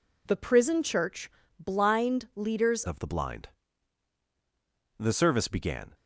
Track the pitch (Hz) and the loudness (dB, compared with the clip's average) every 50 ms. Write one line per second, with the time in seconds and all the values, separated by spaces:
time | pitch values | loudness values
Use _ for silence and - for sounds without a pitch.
0 | _ _ _ _ _ - - - - - 254 240 240 277 330 330 311 - - 185 | _ _ _ _ _ -4 -4 -4 0 4 6 6 6 6 0 -2 -2 0 -2 -2
1 | 165 - - - - - _ _ _ _ _ - 165 - 190 202 202 208 214 226 | -2 -2 -6 -12 -16 -16 _ _ _ _ _ -12 -8 -4 0 2 2 4 2 2
2 | 240 247 254 254 226 - _ 202 208 220 220 202 226 233 233 226 - 175 156 - | 0 0 -2 -2 -4 -8 _ -6 -4 -4 0 0 2 0 0 -2 -4 -8 -6 -6
3 | - 73 - 82 71 64 58 55 - - _ _ _ _ _ _ _ _ _ _ | -6 -4 -4 -4 -4 -4 -8 -12 -14 -20 _ _ _ _ _ _ _ _ _ _
4 | _ _ _ _ _ _ _ _ _ _ _ _ _ _ _ _ _ _ _ - | _ _ _ _ _ _ _ _ _ _ _ _ _ _ _ _ _ _ _ -2
5 | 107 113 110 - 170 170 135 113 - - 107 90 - 90 69 57 52 - - _ | -2 0 2 4 2 4 4 2 -2 -2 -4 -4 -4 -4 -6 -6 -12 -16 -20 _
6 | _ | _